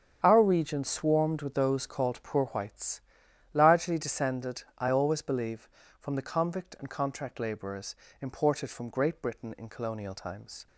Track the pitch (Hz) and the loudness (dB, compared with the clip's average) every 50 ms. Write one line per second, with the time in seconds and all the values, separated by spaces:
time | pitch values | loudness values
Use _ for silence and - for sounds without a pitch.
0 | _ _ _ _ - 180 214 233 220 196 185 170 151 - 156 143 131 - - - | _ _ _ _ 6 8 8 8 8 6 4 2 2 0 -2 -4 -4 -4 -6 -2
1 | - 156 156 156 156 156 160 147 147 139 - 143 135 135 135 131 - - - - | 2 4 4 4 4 2 0 -2 -4 -2 0 2 2 2 2 0 -2 -6 -2 -2
2 | 131 123 120 - - - - 143 135 - - 110 101 104 _ - - - - - | -2 -2 -2 -6 -12 -2 0 0 0 0 -2 -6 -6 -6 _ -12 -10 -10 -10 -10
3 | _ _ _ _ _ _ _ _ _ _ - 147 151 160 170 175 - - 170 160 | _ _ _ _ _ _ _ _ _ _ 4 8 8 8 8 6 4 -2 -4 -2
4 | - - - - 143 131 131 127 123 127 123 - - - _ - 123 127 131 135 | -4 -6 -4 -2 -2 -2 -2 -4 -6 -8 -8 -10 -14 -18 _ -4 0 2 2 4
5 | 143 147 156 151 - - 135 123 117 113 113 110 - _ _ - - - _ _ | 4 2 0 -2 -2 -4 -2 -2 -2 -4 -6 -8 -12 _ _ -20 -20 -20 _ _
6 | - - 143 135 - - - 165 165 175 170 190 180 _ - - 139 135 - - | -6 -4 -4 -4 -4 -2 -2 0 0 0 -2 -6 -10 _ -16 -14 -14 -12 -4 -4
7 | 139 139 135 - 147 123 _ - 117 110 107 104 - 98 98 98 98 - - _ | -4 -4 -4 -8 -10 -10 _ -6 -4 -4 -4 -6 -6 -8 -8 -8 -10 -12 -16 _
8 | - - - _ - 131 - - 156 147 147 - 147 123 - - 120 117 - 127 | -20 -20 -14 _ -10 -10 -4 0 2 2 2 0 -6 -10 -10 -10 -12 -6 -2 0
9 | 135 160 165 _ - 123 - _ - 113 - - 113 110 - - 117 113 113 110 | 0 0 -2 _ -6 -6 -6 _ -12 -12 -10 -10 -14 -14 -10 -6 -6 -6 -6 -6
10 | 101 98 95 - - 92 92 104 110 - - - - _ _ | -8 -10 -10 -8 -10 -10 -10 -10 -14 -16 -18 -18 -18 _ _